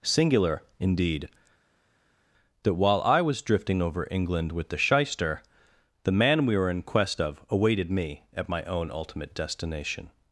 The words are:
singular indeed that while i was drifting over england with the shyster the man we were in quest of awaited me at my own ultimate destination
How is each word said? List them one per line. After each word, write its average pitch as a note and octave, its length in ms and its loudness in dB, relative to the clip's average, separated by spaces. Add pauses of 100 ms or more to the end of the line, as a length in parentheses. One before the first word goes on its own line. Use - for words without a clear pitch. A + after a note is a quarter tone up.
singular A2 600 2 (160)
indeed F2 500 0 (1300)
that G2+ 120 2
while G2 280 4
i D3 200 4
was D3 200 -2
drifting G2 400 2
over E2+ 280 -2
england F2 420 -2
with E2 180 -6
the - 80 -4
shyster C3+ 640 0 (640)
the F#2+ 80 0
man C3+ 340 4
we A2 100 2
were F#2 140 2
in F2 120 -2
quest - 400 0
of D2+ 300 -4
awaited G2 400 2
me E2+ 340 -4 (100)
at D#2+ 160 -6
my E2+ 140 -4
own E2+ 280 -4
ultimate D#2 420 -10
destination D#2 760 -8 (220)